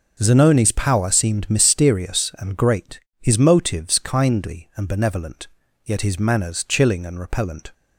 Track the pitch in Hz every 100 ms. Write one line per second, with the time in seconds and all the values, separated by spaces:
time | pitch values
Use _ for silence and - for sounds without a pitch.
0 | _ _ 107 123 156 143 107 - 139 120
1 | 92 - 113 107 - 107 - - 147 98
2 | 90 92 - - 92 95 120 104 _ -
3 | _ _ 127 110 147 175 - 82 80 -
4 | - 127 135 113 82 82 - - 95 98
5 | 110 90 80 - - _ _ _ - 104
6 | 104 92 107 113 87 85 - - 131 90
7 | 87 90 87 - 98 78 - _ _